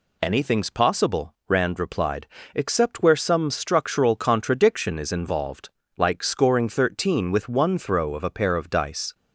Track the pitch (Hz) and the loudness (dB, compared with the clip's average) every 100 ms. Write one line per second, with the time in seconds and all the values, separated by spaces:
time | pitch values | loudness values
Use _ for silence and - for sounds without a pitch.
0 | _ _ 82 113 143 110 95 - 120 202 | _ _ -2 -2 0 -2 -2 0 0 2
1 | 170 90 73 _ _ 95 90 87 85 - | -2 -2 -6 _ _ 0 0 -2 -6 -2
2 | 78 71 - - - - 143 - 233 - | -4 -4 -12 -20 -8 -6 -4 0 0 2
3 | 165 151 - 170 156 - - 170 - - | 4 4 2 0 0 -4 -2 -2 0 2
4 | 123 113 - 113 - 127 214 - - 80 | 2 2 0 0 0 2 2 2 -6 -6
5 | 73 90 85 80 69 69 - _ _ - | -4 -4 -2 -4 -4 -10 -18 _ _ -2
6 | 90 90 - - 131 127 113 - 127 - | 0 0 -6 2 4 4 0 0 0 0
7 | 196 147 90 101 - 120 165 185 - 92 | -2 0 0 -2 0 0 0 0 0 -2
8 | 78 73 87 - 101 85 80 85 73 - | 0 -4 -6 -2 0 0 0 -2 -2 -8
9 | - - _ | -12 -14 _